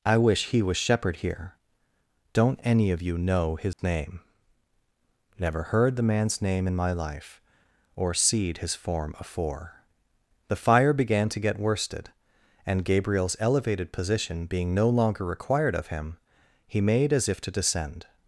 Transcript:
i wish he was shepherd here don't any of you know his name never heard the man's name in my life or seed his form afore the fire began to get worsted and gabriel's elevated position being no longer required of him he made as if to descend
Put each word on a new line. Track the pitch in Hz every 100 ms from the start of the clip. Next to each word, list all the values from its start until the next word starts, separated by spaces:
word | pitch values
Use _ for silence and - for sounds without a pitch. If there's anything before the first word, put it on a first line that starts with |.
i | 107 113
wish | 117 98 -
he | 120
was | 95 90
shepherd | - 117 95 82
here | 90 85 85 _ _ _ _ _ _ _ _
don't | - 117 131
any | 120 117 104
of | 87
you | 87 85
know | 90 92 80
his | 80 98 -
name | 95 82 71 92 _ _ _ _ _ _ _ _ _ _ _ -
never | 87 80 82
heard | 110 127
the | 123
man's | 117 107 107 -
name | 98 92
in | 92
my | 90 90
life | 87 78 - - - _ _ _ _ _ -
or | 92
seed | 85 - 113 92 82
his | 85
form | - - 82 78 -
afore | - - 80 71 85 - _ _ _ _ _ _ _
the |
fire | 98 - 117 139
began | 143 113 104 107
to | -
get | 104 101
worsted | 107 107 - - - _ _ _ _ _
and | - 95
gabriel's | 90 95 92 98 92 -
elevated | 110 139 117 95 85
position | - 92 107 - 85
being | 85 90 87
no | 92 117
longer | 120 113 98
required | 90 90 - 139 151
of | 82 -
him | 78 78 82 _ _ _ _
he | _ 107
made | 101 117 143
as | 143 107
if | 95
to | -
descend | 95 - 90 73 76 - _